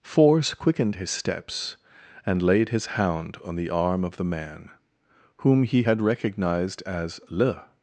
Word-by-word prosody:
Force 155 -1 +5
quickened 130 -11 +1
his 95 -3 -7
steps - - -4 0.5
and 90 -2 0
laid 100 +5 +4
his 115 0 -3
hound 85 -6 -1
on 85 - -8
the 85 -1 -4
arm 90 +2 0
of 90 0 -6
the 95 - -4
man, 80 -3 -6 0.7
whom 135 -1 +5
he 125 0 +3
had 110 -2 +2
recognized 95 -5 -1
as 85 -3 -6
Le. - - -1
95 Hz, 155 wpm, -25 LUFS, 85-115 Hz, 0.7 s, Force